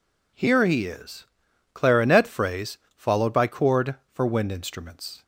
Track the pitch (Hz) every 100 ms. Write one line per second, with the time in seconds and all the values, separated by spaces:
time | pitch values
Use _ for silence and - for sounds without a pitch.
0 | _ _ _ _ 202 254 202 139 92 80
1 | - - - _ _ _ _ - 135 120
2 | 117 190 226 - 98 90 107 - _ _
3 | - 104 113 123 123 - 139 131 127 131
4 | _ - 123 113 101 92 87 - 85 87
5 | - -